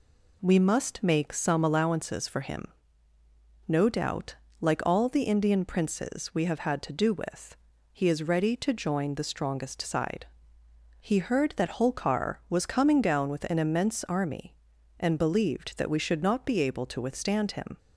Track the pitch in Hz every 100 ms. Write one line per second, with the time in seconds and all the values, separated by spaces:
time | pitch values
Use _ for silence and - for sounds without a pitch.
0 | _ _ _ _ 180 190 185 233 - -
1 | 180 156 - - - 165 160 156 165 165
2 | - - - 139 135 73 - _ _ _
3 | _ _ _ _ _ - - 160 220 202
4 | - - - - _ - 165 156 - 185
5 | 247 294 254 208 202 196 180 - 160 -
6 | - - - 165 170 156 156 143 - 143
7 | 220 180 - - - - _ _ _ -
8 | 180 160 156 175 208 247 - 226 165 147
9 | 143 143 147 - 139 135 135 - - 135
10 | - - - - - - - - - -
11 | - 202 170 254 294 - 175 - 240 254
12 | 151 127 - - - 175 - - 294 294
13 | 190 147 139 143 - 165 156 165 208 -
14 | - 180 190 - - _ _ _ _ -
15 | 175 156 160 196 196 - - - - 156
16 | - 160 180 240 - 214 135 123 127 -
17 | 127 - - 214 208 - - - _